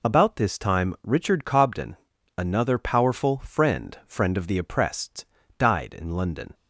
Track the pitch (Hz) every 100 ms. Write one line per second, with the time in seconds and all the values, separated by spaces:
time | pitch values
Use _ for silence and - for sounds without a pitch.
0 | 104 139 214 - 104 - 104 92 92 -
1 | - 143 - 185 - 139 139 92 58 92
2 | _ _ _ - 90 101 120 123 - 123
3 | 127 123 139 135 - - 156 71 - -
4 | _ - 95 92 87 95 87 - 101 -
5 | - - - _ _ _ 120 90 62 -
6 | 82 85 90 76 - -